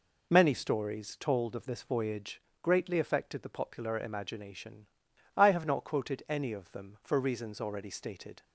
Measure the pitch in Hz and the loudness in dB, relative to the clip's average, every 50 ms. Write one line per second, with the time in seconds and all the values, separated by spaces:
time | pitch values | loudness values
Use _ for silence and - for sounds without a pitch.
0 | _ _ _ _ _ _ 170 180 180 151 120 - - - 127 107 104 104 107 107 | _ _ _ _ _ _ 8 8 8 8 4 0 0 0 0 0 0 -2 -4 -6
1 | 107 - - _ - - 135 123 117 113 110 117 - - 120 - - _ 131 117 | -8 -10 -12 _ 0 2 2 2 2 -2 -4 -6 -6 -6 -8 -8 -4 _ -2 0
2 | 110 107 107 107 104 - - - _ _ _ _ - 170 180 185 175 - 175 170 | 0 -2 -4 -6 -8 -10 -14 -14 _ _ _ _ 2 4 4 4 2 0 0 0
3 | 151 - - 143 - _ - 131 - 139 - - 131 - - - 117 113 113 110 | 2 2 0 -2 -2 _ -10 -10 -8 -8 -6 -6 -6 -6 -6 -6 -4 -4 -2 -2
4 | - 113 107 104 101 - 110 104 104 101 95 - - 113 107 107 104 _ _ _ | -4 -4 -6 -6 -6 -8 -10 -10 -12 -14 -14 -14 -14 -16 -16 -18 -20 _ _ _
5 | _ _ _ _ _ _ _ - 202 208 180 175 160 151 139 135 - - - 143 | _ _ _ _ _ _ _ 6 6 6 6 4 2 0 0 0 0 -2 -2 -2
6 | 131 - 139 - - - 151 147 143 123 107 98 95 - - 104 98 98 101 - | 0 -2 -6 -6 -4 -4 -2 -2 -2 -2 -4 -6 -8 -10 -12 -12 -12 -12 -16 -20
7 | _ - 160 139 127 135 123 107 117 107 104 - 117 107 101 104 95 101 - - | _ 0 0 2 2 0 -2 -2 -6 -8 -6 -6 -6 -4 -4 -6 -8 -8 -12 -8
8 | - 110 98 92 - 104 101 - _ _ | -8 -8 -8 -8 -14 -16 -16 -18 _ _